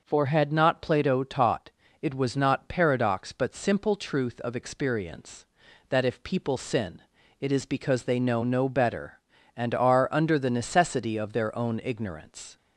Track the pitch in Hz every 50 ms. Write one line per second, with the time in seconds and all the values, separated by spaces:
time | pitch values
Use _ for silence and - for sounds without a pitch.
0 | _ _ 156 147 147 131 156 156 147 143 151 156 160 170 - - - - 160 147
1 | 143 143 131 131 135 - - 139 123 110 92 - _ - _ _ _ _ _ _
2 | - 151 135 131 135 120 - 139 139 135 135 - _ _ - 180 175 156 135 117
3 | 120 104 95 95 - - - - 127 113 - - - 196 202 196 - 214 208 196
4 | - - - 143 127 120 - - - 120 117 123 - - - - 147 131 120 110
5 | 95 82 76 - - - - - _ _ _ _ _ - - _ _ _ - 131
6 | 127 127 - - _ - 185 180 _ 151 131 120 - - - 139 107 87 - -
7 | _ _ _ _ _ _ _ _ 139 135 139 135 - _ 143 127 - - 135 120
8 | - - 123 123 127 123 120 117 117 123 127 127 131 135 127 139 123 113 104 78
9 | 71 - - _ _ _ _ _ _ _ _ - 120 120 113 - 123 127 127 127
10 | 131 - - 151 165 156 160 143 131 127 120 120 120 - - 180 175 - - 131
11 | 107 113 110 107 107 101 107 120 110 107 - 113 120 117 113 110 - 127 120 107
12 | 113 95 82 78 76 - _ - - - - _ _ _ _